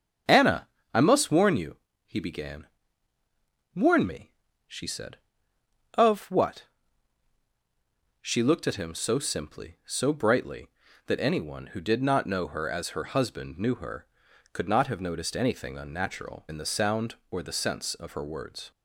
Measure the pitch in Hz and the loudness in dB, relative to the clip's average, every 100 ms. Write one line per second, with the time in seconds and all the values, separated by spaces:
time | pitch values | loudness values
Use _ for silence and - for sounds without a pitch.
0 | _ _ - 190 214 87 - _ _ 113 | _ _ 6 6 6 2 -6 _ _ 4
1 | 156 285 - 156 202 123 78 - _ _ | 6 6 4 4 4 2 -2 -12 _ _
2 | _ 107 87 78 73 76 76 _ _ _ | _ -6 -6 -6 -8 -10 -16 _ _ _
3 | _ _ _ _ _ _ _ 175 285 339 | _ _ _ _ _ _ _ 2 6 6
4 | 98 69 - _ _ _ _ - - - | 4 -4 -14 _ _ _ _ -12 -8 -8
5 | 55 - _ _ _ _ _ _ _ - | -12 -16 _ _ _ _ _ _ _ 4
6 | 226 208 - 185 95 - _ _ _ _ | 4 4 -2 0 0 -2 _ _ _ _
7 | _ _ _ _ _ _ _ _ _ _ | _ _ _ _ _ _ _ _ _ _
8 | _ _ - 127 117 165 - 101 82 80 | _ _ -2 2 4 2 0 -4 -8 -6
9 | - 123 - 85 76 - 53 - - - | -2 -2 0 -4 -6 -12 -16 -16 -8 -2
10 | 135 151 107 123 - 62 - _ _ - | 0 2 2 2 0 -12 -14 _ _ -20
11 | - - 117 120 76 67 - 98 82 113 | -4 0 2 0 -4 -10 -10 -6 0 2
12 | 135 139 - 95 78 80 78 80 82 82 | 4 2 0 -2 -2 -4 -4 -4 -6 -6
13 | 73 139 120 - 69 71 113 123 60 55 | -2 0 -2 -4 -10 -4 -2 -2 -6 -12
14 | _ _ _ _ _ - 90 110 139 95 | _ _ _ _ _ -6 0 2 2 -2
15 | 90 80 82 82 123 - 64 69 71 76 | -4 -4 -6 0 -2 -2 -8 -10 -10 -6
16 | 95 - - - - 78 - - 104 110 | -6 -6 -12 -14 -12 -8 -4 0 0 0
17 | - - _ 92 76 - 113 67 - - | -4 -8 _ -8 -6 -4 -2 -4 -6 -8
18 | 80 - 73 78 50 - - _ | -8 -8 -8 -8 -10 -14 -18 _